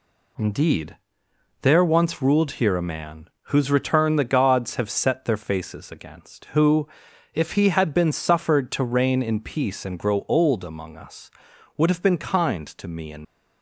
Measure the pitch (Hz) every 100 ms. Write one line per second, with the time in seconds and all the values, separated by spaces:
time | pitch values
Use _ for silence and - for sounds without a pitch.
0 | _ _ _ - 107 104 165 98 76 -
1 | _ _ _ _ _ _ 131 160 175 160
2 | 170 - 131 151 156 - 110 90 87 80
3 | 76 78 78 _ - 143 135 143 - 156
4 | 156 156 123 131 135 127 117 - 110 -
5 | 135 - - 107 - 98 85 78 - 78
6 | 78 80 - - - 147 151 156 147 -
7 | - - _ - 160 - 202 180 180 156
8 | 165 - - 170 - 147 127 - 123 123
9 | 131 131 113 107 - - 117 - 95 90
10 | 104 101 - 135 165 110 87 80 78 80
11 | 85 - - _ - - - - 165 175
12 | 196 180 - 185 165 90 76 - 87 82
13 | 78 76 76 _ _ _